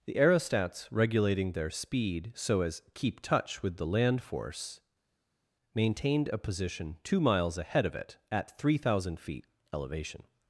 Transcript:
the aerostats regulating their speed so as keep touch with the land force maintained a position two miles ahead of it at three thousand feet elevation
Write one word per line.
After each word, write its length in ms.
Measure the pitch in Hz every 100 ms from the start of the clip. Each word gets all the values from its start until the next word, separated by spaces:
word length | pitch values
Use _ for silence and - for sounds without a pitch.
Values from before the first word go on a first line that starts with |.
the 100 | -
aerostats 720 | - 147 175 - 110 90 - -
regulating 600 | 107 113 110 101 98 92
their 180 | 85 80
speed 640 | - - 131 104 85 101
so 260 | - - 101
as 200 | 85 - _
keep 280 | - 127 -
touch 400 | - 143 - -
with 160 | 101 87
the 80 |
land 360 | 80 104 123 127
force 600 | - 71 55 - - - _ _ _ _ _ _ _ _ _
maintained 560 | 113 110 107 139 147 139
a 60 | 107
position 640 | - 90 90 - 80 82
two 160 | - 196
miles 380 | 143 95 85 85
ahead 280 | - 151
of 100 | 85
it 220 | - - - _
at 280 | 104 - -
three 180 | 143 151
thousand 420 | 127 101 90 80
feet 260 | - 67 _ _ _
elevation 500 | 76 67 78 76 80 - _